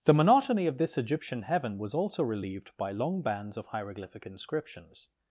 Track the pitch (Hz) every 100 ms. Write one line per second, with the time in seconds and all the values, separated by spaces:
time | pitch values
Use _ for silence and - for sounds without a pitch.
0 | - 151 165 269 269 214 175 131 160 -
1 | 117 151 - 123 98 170 120 101 104 147
2 | 202 - 131 107 95 98 - - 98 101
3 | 143 190 131 104 104 110 - 110 101 101
4 | 92 110 - 95 - 156 - - 85 -
5 | - _ _